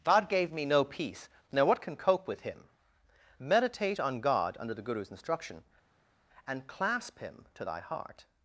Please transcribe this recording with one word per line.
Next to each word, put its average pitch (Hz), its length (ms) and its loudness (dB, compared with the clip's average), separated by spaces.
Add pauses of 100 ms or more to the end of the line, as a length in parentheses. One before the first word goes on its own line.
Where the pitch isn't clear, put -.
God 196 260 4
gave 180 220 2
me 156 140 -4
no 143 180 6
peace; 131 460 -6 (220)
now 139 140 6
what 226 160 4
can 160 140 -8
cope 185 300 2
with - 160 -6
Him? - 240 -10 (720)
Meditate 202 600 0
on 131 220 -2
God 107 380 2
under 113 160 -6
the 104 80 -10
Guru's 110 280 -4
instruction, 95 520 -8 (840)
and 135 200 -8
clasp - 520 -4
Him - 260 -14 (100)
to 104 100 -8
thy 85 160 -6
heart. - 460 -12 (200)